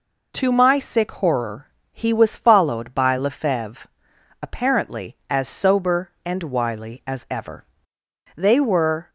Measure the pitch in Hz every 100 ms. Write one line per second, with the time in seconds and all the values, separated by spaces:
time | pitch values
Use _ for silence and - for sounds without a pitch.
0 | _ _ _ - 254 247 254 277 - 226
1 | 220 - 180 135 113 110 - _ _ -
2 | 226 220 220 - 240 208 160 117 120 135
3 | 131 131 139 - 151 123 110 117 - _
4 | _ _ _ _ - - 254 240 131 120
5 | 95 - _ 139 131 - 190 196 180 175
6 | 180 _ 175 185 160 123 117 110 110 117
7 | - 135 - 120 92 76 _ _ _ _
8 | _ _ _ - 190 262 262 180 160 156
9 | 165